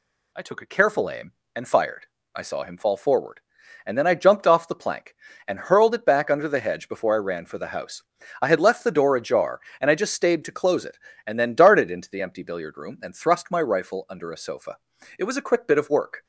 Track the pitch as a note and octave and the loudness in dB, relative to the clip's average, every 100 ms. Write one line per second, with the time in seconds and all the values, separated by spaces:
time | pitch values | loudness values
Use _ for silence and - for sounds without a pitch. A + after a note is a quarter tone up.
0 | _ _ _ - - A#2 G#2+ - G#3 - | _ _ _ -18 -14 -16 -8 0 0 2
1 | F2+ B1 A#1+ _ _ A#2+ A#2+ A2 D2 - | -4 -8 -14 _ _ -14 0 0 0 -8
2 | - _ _ - - C#2 D#2 F2 G#2+ G2 | -20 _ _ -14 -10 -10 -10 -4 -4 -2
3 | - B2 A#1+ - _ _ - - - A2+ | 0 0 0 -20 _ _ -20 -16 -6 -2
4 | E3 F3 F3+ G#3 F#3 E3 - - - C#2+ | 0 4 4 4 4 4 2 -8 -8 -8
5 | - _ - - - G2+ - F#3+ A3 A3+ | -14 _ -20 -16 -10 -10 2 4 4 2
6 | F#3+ C#3 D3 D3 D3+ C#3+ G#2+ D#2+ - G#2 | 2 2 2 -2 -2 -4 -4 -6 -10 -4
7 | A2+ G#2+ G2 F2 F2 G2+ E2+ E2+ - - | 0 0 -2 -6 -8 -12 -8 -10 -10 -16
8 | _ _ - - C3 D#3+ F#3+ A#3+ - D3+ | _ _ -20 -6 0 4 4 2 -2 2
9 | C#3 B2+ A2+ A2+ D2 B1 - - C3+ D#3 | 2 0 0 0 0 -6 -18 -2 0 0
10 | G#3 - F3 E3 - - F#3 E3 - _ | -2 0 0 0 -4 -4 0 0 -4 _
11 | - - - A2+ A#2+ A#2 F3+ F#3+ F#2 F2 | -20 -18 -10 -2 -2 8 8 8 2 -6
12 | - F#2+ F#2 F#2 F2 E2+ D#2 D2 D#2+ - | -10 -8 -8 -10 -10 -10 -10 -12 -16 -14
13 | F#2 - D#3+ E3+ - F3 C#3+ F#2+ F2+ F#2+ | -16 -6 0 0 0 -4 0 -2 -2 -12
14 | - F#2 E2+ D#2+ - C2+ - - _ _ | -12 -14 -12 -12 -12 -12 -14 -18 _ _
15 | - - G3+ C4 - A#3+ - D3 D3 C#3+ | -20 -10 -8 -6 -4 -4 2 0 2 -2
16 | - - | -2 -12